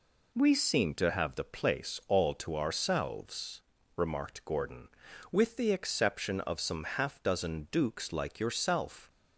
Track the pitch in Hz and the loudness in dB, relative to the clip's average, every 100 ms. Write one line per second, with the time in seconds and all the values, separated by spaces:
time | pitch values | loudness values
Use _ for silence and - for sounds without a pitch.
0 | _ _ _ 233 285 277 - 143 87 71 | _ _ _ 4 4 6 4 2 2 2
1 | 87 92 76 73 - - 127 67 - - | 2 2 -2 -2 -8 0 0 0 -4 -10
2 | - 98 80 71 - 78 78 - - 175 | 2 4 4 0 -4 -2 0 -2 0 0
3 | 71 52 - - - - _ _ _ - | -2 -6 -10 -12 -12 -14 _ _ _ -2
4 | 82 73 - - - 78 67 62 - - | 0 0 -6 -10 -4 -2 -2 -8 -18 -20
5 | - - - 180 226 - 226 190 - - | -20 -20 -2 2 2 2 0 0 -2 0
6 | 104 - - 95 - 87 - 82 78 - | 0 0 -2 -2 -2 -4 -2 -4 -4 -2
7 | 139 - - 90 85 80 76 165 123 - | -4 -2 0 0 -2 -4 -2 0 0 -2
8 | - 80 71 - 113 - - 170 - - | -6 -4 -4 -2 -2 0 0 0 -2 -10
9 | - _ _ | -20 _ _